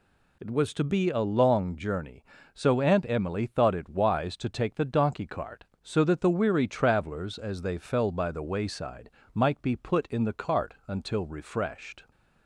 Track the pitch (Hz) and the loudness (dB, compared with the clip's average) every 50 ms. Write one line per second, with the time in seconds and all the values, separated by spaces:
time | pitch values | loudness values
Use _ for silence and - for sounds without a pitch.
0 | _ _ _ _ _ _ _ _ - 104 120 147 147 135 - - 147 143 190 196 | _ _ _ _ _ _ _ _ -10 -4 0 0 0 0 0 -2 -2 0 2 2
1 | 185 180 139 117 107 101 104 117 127 127 123 107 92 90 87 76 85 104 101 92 | 2 2 2 2 0 2 4 6 6 6 6 4 2 -2 -4 -4 -4 -2 -2 -2
2 | 80 67 60 - _ _ - - - - _ - - 143 127 127 139 151 190 202 | -4 -8 -14 -20 _ _ -20 -20 -20 -20 _ 0 2 2 2 4 4 4 4 2
3 | - - 117 117 98 87 85 98 117 120 _ 127 123 110 95 87 - - 76 92 | 2 0 0 0 0 0 0 -2 -4 -2 _ 4 4 4 4 2 -6 -4 0 2
4 | 104 110 92 78 80 90 - - - 110 - - 117 104 _ - 156 135 - 151 | 2 2 2 0 -2 -6 -8 -6 -8 -8 -2 -2 -4 -2 _ -4 -4 0 2 2
5 | 143 147 143 - 104 - - 92 69 - 120 _ - _ _ _ _ - - 156 | 2 2 0 -4 -10 -10 -8 -10 -10 -10 -12 _ -20 _ _ _ _ -2 2 2
6 | 156 156 180 - - 180 175 175 220 220 190 156 131 107 - - - 123 113 107 | 4 4 2 2 2 2 2 4 2 2 2 2 0 0 0 2 4 4 4 4
7 | 85 78 73 76 90 104 - - 110 107 98 90 87 95 90 85 - - - 123 | 0 -2 -8 -6 -8 -8 -8 -8 -8 -6 -6 -4 -4 -4 -4 -4 -6 -2 0 0
8 | 117 104 87 90 87 85 78 85 76 78 95 101 107 101 - - 80 67 - - | 0 0 0 -2 -2 -2 -4 -6 -6 -4 -2 -2 -2 -4 -6 -8 -10 -10 -10 -14
9 | - - _ _ _ _ _ 107 123 143 143 _ - 127 123 - - - 175 170 | -20 -20 _ _ _ _ _ 0 0 0 0 _ -2 -4 -4 -4 -2 0 0 0
10 | - - - 117 113 107 107 - - - 160 117 - - - _ _ - 98 98 | 0 -2 -2 -2 0 -2 -2 -4 -4 -2 0 0 -2 -2 -10 _ _ -6 -6 -6
11 | - - 113 107 90 73 78 76 - - - 117 101 73 - - - - - - | -4 -4 -4 -4 -4 -4 -8 -12 -12 -8 -4 -4 -4 -4 -6 -12 -18 -20 -20 -20
12 | - _ _ _ _ _ _ _ _ | -20 _ _ _ _ _ _ _ _